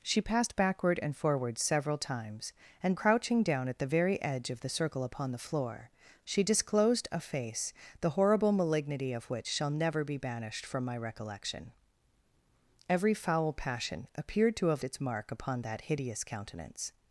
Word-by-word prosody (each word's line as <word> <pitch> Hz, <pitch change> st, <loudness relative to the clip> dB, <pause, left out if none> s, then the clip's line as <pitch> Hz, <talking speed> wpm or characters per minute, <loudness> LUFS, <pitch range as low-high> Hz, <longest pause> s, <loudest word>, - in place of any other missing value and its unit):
She 215 Hz, -, +3 dB
passed 230 Hz, +3 st, +1 dB
backward 190 Hz, -3 st, +3 dB
and 150 Hz, -2 st, -3 dB
forward 130 Hz, -7 st, 0 dB
several 150 Hz, -1 st, +2 dB
times, 115 Hz, -6 st, -6 dB, 0.3 s
and 185 Hz, 0 st, +2 dB
crouching 230 Hz, +4 st, +4 dB
down 140 Hz, -10 st, +1 dB
at 125 Hz, -, -5 dB
the 140 Hz, -, -1 dB
very 175 Hz, +7 st, +3 dB
edge 130 Hz, -4 st, -2 dB
of 125 Hz, -1 st, -7 dB
the 135 Hz, -, -5 dB
circle 140 Hz, -4 st, -1 dB
upon 130 Hz, +1 st, -5 dB
the 120 Hz, -, -6 dB
floor, 120 Hz, -4 st, -4 dB, 0.3 s
she 200 Hz, -, +2 dB
disclosed 220 Hz, +3 st, +4 dB
a 170 Hz, -, -2 dB
face 125 Hz, -9 st, -4 dB, 0.3 s
the 170 Hz, -, +2 dB
horrible 210 Hz, +4 st, +5 dB
malignity 150 Hz, -7 st, +1 dB
of 115 Hz, 0 st, -7 dB
which 120 Hz, -3 st, -4 dB
shall 145 Hz, -1 st, 0 dB
never 155 Hz, 0 st, +1 dB
be 145 Hz, -1 st, -4 dB
banished 120 Hz, -4 st, -6 dB
from 130 Hz, -2 st, -3 dB
my 120 Hz, -1 st, -4 dB
recollection. 110 Hz, -3 st, -7 dB, 1.2 s
Every 210 Hz, +5 st, +4 dB
foul 160 Hz, -5 st, +1 dB
passion 120 Hz, -1 st, -4 dB
appeared 215 Hz, +9 st, +2 dB
to 180 Hz, -, +1 dB
have 150 Hz, -5 st, +2 dB
its 130 Hz, 0 st, -5 dB
mark 120 Hz, -6 st, -4 dB
upon 130 Hz, -2 st, -4 dB
that 110 Hz, -2 st, -7 dB
hideous 130 Hz, -8 st, -3 dB
countenance. 100 Hz, -8 st, -8 dB
145 Hz, 170 wpm, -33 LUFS, 125-180 Hz, 1.2 s, horrible